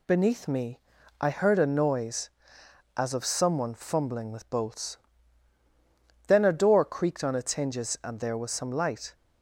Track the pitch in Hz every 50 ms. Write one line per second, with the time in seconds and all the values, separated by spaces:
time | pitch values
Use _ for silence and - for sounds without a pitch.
0 | _ - 180 180 185 220 240 - - - 139 131 123 117 123 _ _ _ _ _
1 | _ - _ _ 147 147 139 - 185 202 208 190 156 143 139 147 151 147 135 123
2 | 113 117 117 - - - _ _ _ _ - - - - - _ _ _ _ -
3 | 131 127 131 123 - - - - 180 175 170 143 123 117 117 - - - - 160
4 | 147 123 123 117 113 110 110 113 - _ - 120 113 110 - - - - - _
5 | _ _ _ _ _ _ _ _ _ _ _ _ _ _ _ _ _ _ _ _
6 | _ _ _ _ _ - 190 208 208 196 165 156 196 208 214 190 147 - - -
7 | 185 175 - - - 135 131 127 - - - - 143 135 123 123 117 - - -
8 | - 123 117 107 120 117 117 113 117 117 - - 131 127 123 143 175 160 117 -
9 | - - _ _ _ _ _ _